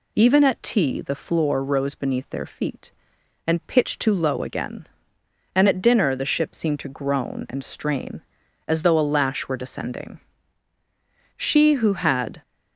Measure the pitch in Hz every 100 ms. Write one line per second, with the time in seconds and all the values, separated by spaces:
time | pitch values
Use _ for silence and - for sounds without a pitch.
0 | _ - 233 285 285 - - 214 147 -
1 | - 143 - 170 147 135 135 139 139 -
2 | 135 127 - - - - - - - _
3 | _ _ _ _ - 165 - - - -
4 | - 196 160 139 - 85 58 - - _
5 | _ _ _ _ _ 185 202 185 233 240
6 | 147 131 131 - 165 - 160 147 127 139
7 | 139 139 50 50 - 139 - - 147 143
8 | - - _ _ _ _ - 160 170 160
9 | 147 147 135 135 - 127 127 - 120 -
10 | - 156 _ _ _ _ _ _ _ _
11 | _ _ _ _ - 302 302 277 226 185
12 | 175 127 120 - _ _ _